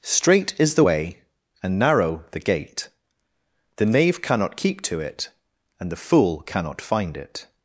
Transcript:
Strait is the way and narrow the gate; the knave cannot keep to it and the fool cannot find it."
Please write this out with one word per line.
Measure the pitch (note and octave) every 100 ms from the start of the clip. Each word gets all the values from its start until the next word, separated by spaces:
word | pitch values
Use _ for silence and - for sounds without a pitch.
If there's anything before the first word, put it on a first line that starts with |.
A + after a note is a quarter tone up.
Strait | - - - G3 F#3 -
is | D3+
the | -
way | A2+ D#2 E2 - _ _ _ _
and | F#2+ F#2
narrow | C3+ C#3+ E2 D#2+ D#2
the | -
gate; | F2+ E2+ C#2 - - _ _ _ _ _ _ _ _ -
the | G#2+
knave | B2+ E3+ E3+
cannot | - A#2+ G2 -
keep | F#3+ F#3+
to | - E2
it | D2+ - - _ _ _ _ _
and | F2+
the | E2
fool | - E3 F#2+ D#2
cannot | - G2+ D#2+ -
find | - A2 F2+ D2+
it." | - - - _